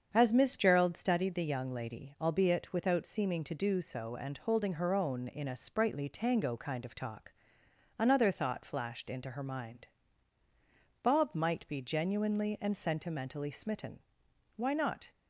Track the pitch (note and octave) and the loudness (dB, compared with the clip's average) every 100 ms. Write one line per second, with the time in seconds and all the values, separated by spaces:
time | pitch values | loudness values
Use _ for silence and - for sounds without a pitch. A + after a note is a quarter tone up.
0 | _ G#3+ A#3 A#3+ C4+ - F#3+ F3+ F3+ E3+ | _ 4 6 6 4 6 6 6 4 2
1 | - F3 F#3+ F3 D#3+ C3+ C3 B2+ A#2 A#2 | 2 2 2 -2 -2 -2 -2 -4 -6 -8
2 | C3+ C#3+ D#3+ D#3+ F#3 F3 - F3+ F#3 F3 | -12 -2 0 4 4 2 0 -2 2 0
3 | - - G3 E3+ D3+ D#3 G3+ F#3+ E3 A#2+ | 0 0 0 -2 -4 -2 0 0 0 -4
4 | A2+ A#2+ C#3 C#3+ - A3+ G3+ D#3+ F3 G3 | -6 -6 -6 -6 0 0 0 0 0 2
5 | D#3+ B2+ B2 - C#3+ B2+ - - A3+ C#3+ | 0 -2 -6 -4 -4 -2 -2 0 0 0
6 | C#3+ - A#3 B3 C#3 A#2 - B2+ A#2+ - | -6 -2 0 2 0 -2 -6 -6 -8 -8
7 | A#2+ G#2+ - _ _ _ _ _ _ - | -8 -8 -18 _ _ _ _ _ _ 0
8 | A#3 C4+ G#3+ - C#3 B2 - C#3 A#2+ A#2 | 4 6 4 2 -2 -2 -6 -4 -4 -6
9 | - C3 C3 B2+ C3+ C3 A#2 A#2 - _ | -8 -8 -6 -8 -6 -6 -8 -14 -20 _
10 | _ _ _ _ _ _ _ _ _ _ | _ _ _ _ _ _ _ _ _ _
11 | A#3 D4+ D4+ D#3+ D#3+ E3 - C#3+ C3 D#3 | 2 4 2 0 -2 -2 -4 -8 -2 -2
12 | F3 G#3 G#3+ G#3 G#3 G#3+ G3+ G3+ F3 D#3 | 0 0 0 0 -2 -2 -2 0 0 -2
13 | F3 D#3 C3 D3 D3 - G#3+ G#3+ A2 - | -4 -6 -6 -6 -6 -6 -6 -6 -8 -12
14 | _ _ _ _ _ - B3 D4 C4+ - | _ _ _ _ _ -4 -2 0 -2 -4
15 | - _ | -12 _